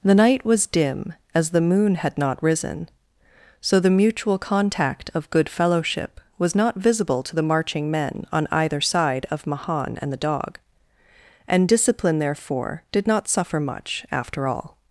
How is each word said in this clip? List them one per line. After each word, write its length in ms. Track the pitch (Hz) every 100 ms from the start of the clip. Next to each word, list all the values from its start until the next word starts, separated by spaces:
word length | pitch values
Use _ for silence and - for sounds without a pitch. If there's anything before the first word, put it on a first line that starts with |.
The 120 | 196
night 280 | 196 226 262
was 220 | 220 220
dim, 480 | - 170 143 147 - - _
as 160 | 165 160
the 100 | 170
moon 340 | 170 190 208
had 220 | 180 143 -
not 240 | 139 127
risen; 480 | 160 160 - - 165 _ _ _ _ _ - _
so 200 | - 190
the 120 | 185
mutual 480 | 185 214 220 220 190
contact 720 | - 202 202 - 143 - -
of 160 | 165 -
good 180 | 160 156
fellowship 720 | - 175 170 160 - - - _ _
was 160 | 175
not 200 | 196 226
visible 460 | 190 214 226 180 127
to 160 | 131 160
the 60 |
marching 480 | 156 160 160 156 151
men 360 | 156 143 - -
on 160 | 160 151
either 300 | 156 160 147
side 460 | - 175 156 131 -
of 160 | 151 -
Mahan 520 | 143 - 156 131 117
and 100 | 143
the 40 | 135
dog. 400 | 151 147 - - _ _ _ _ _ _ _ _ -
And 220 | 185
discipline, 540 | 185 226 - - 180 160
therefore, 640 | 147 151 - 131 - 160 _
did 160 | 202 208
not 200 | 220 -
suffer 320 | - 170 160
much, 460 | 143 - - - -
after 360 | 139 120 - 135
all. 300 | 123 - _ _